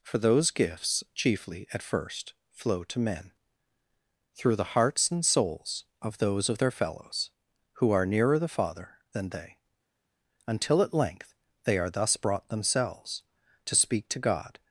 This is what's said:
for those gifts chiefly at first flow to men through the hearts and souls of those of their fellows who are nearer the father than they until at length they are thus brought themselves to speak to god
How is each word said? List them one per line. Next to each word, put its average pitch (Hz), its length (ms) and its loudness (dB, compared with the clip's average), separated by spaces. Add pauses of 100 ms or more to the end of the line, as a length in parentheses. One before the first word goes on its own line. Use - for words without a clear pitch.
for - 160 -6
those 117 340 4
gifts - 520 -2 (120)
chiefly 95 580 -2
at - 80 -4
first - 520 -6 (180)
flow 92 340 -2
to - 140 -6
men 107 320 -4 (1040)
through 117 200 2
the 101 200 -4
hearts 123 360 2
and 175 140 -2
souls - 600 0 (160)
of 110 160 -6
those 101 320 0
of 110 80 -2
their 127 140 2
fellows - 600 -6 (420)
who 117 180 2
are 92 140 4
nearer 113 340 2
the 170 80 -2
father 87 500 -6 (160)
than 95 160 -4
they 85 280 -10 (880)
until 147 360 2
at - 120 0
length 104 400 -2 (300)
they 101 140 2
are 90 120 0
thus 104 260 0
brought 101 320 -2
themselves - 760 -4 (420)
to - 100 -4
speak - 320 0
to - 120 -6
god 104 400 -2 (100)